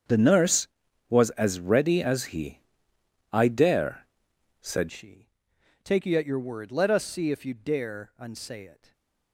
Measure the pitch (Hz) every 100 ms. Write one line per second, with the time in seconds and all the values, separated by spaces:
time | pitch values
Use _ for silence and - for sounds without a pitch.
0 | - 117 120 190 180 - - _ _ _
1 | _ 120 113 - 107 92 87 117 151 175
2 | 127 127 - 82 71 - _ _ _ _
3 | _ _ _ 110 120 117 170 127 71 -
4 | _ _ _ _ _ _ - - 82 -
5 | 107 95 _ _ _ _ _ _ - 196
6 | 185 160 147 135 123 113 104 139 196 208
7 | - - 160 139 131 117 143 151 117 104
8 | 104 _ 120 113 - 113 92 76 _ _
9 | _ _ _